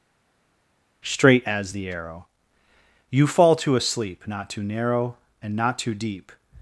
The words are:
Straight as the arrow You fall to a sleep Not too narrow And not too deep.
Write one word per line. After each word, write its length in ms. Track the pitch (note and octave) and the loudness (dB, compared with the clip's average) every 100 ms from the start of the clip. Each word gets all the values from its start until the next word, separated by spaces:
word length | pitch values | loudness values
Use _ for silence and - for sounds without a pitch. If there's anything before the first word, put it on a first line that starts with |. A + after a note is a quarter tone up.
| _ _ _ _ _ _ _ _ _ _ | _ _ _ _ _ _ _ _ _ _
Straight 400 | - - C#3 B2+ G#2+ | -10 4 6 6 2
as 280 | G#2 G2 | -6 -6
the 160 | G2+ F#2 | -8 -8
arrow 380 | F2 E2 E2+ - _ _ _ _ _ _ _ _ | -10 -10 -16 -20 _ _ _ _ _ _ _ _
You 160 | C3 C#3+ | 2 2
fall 300 | - E3+ D#3+ | 6 6 6
to 180 | D#3 | 2
a 60 | B2 | 0
sleep 440 | - - G#2 F2 - | 0 -4 -8 -10 -10
Not 240 | G#2 G2+ | -10 -10
too 120 | - | -8
narrow 540 | G2+ G#2+ A#2+ A#2+ A#2+ B2 _ _ | -6 -4 -2 -2 -4 -8 _ _
And 140 | G#2+ G#2+ | -8 -2
not 240 | A#2 B2+ | -2 -2
too 160 | B2 | -8
deep. 380 | G#2 A2 F#2+ - - _ - | -6 -8 -8 -14 -20 _ -20